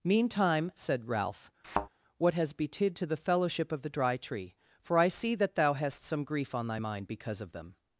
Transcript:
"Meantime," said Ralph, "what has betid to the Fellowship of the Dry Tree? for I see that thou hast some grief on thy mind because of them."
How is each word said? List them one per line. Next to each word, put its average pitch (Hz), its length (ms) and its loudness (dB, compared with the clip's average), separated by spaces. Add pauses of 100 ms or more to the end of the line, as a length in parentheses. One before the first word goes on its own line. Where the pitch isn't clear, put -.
"Meantime," 185 680 2
said 123 340 -4
Ralph, 101 440 -2 (640)
"what 170 160 4
has 160 180 0
betid 170 460 -2
to 175 100 -4
the 156 80 0
Fellowship 180 560 0
of 139 120 -6
the 151 60 -6
Dry 127 280 0
Tree? 95 380 -8 (260)
for 170 180 2
I 170 80 8
see 233 300 -2
that 190 180 0
thou 147 180 4
hast 139 300 -4
some 147 220 -2
grief 143 280 -4
on 117 140 -2
thy 113 140 -4
mind 107 280 -4
because 107 360 -6
of 87 80 -10
them." 85 260 -12 (220)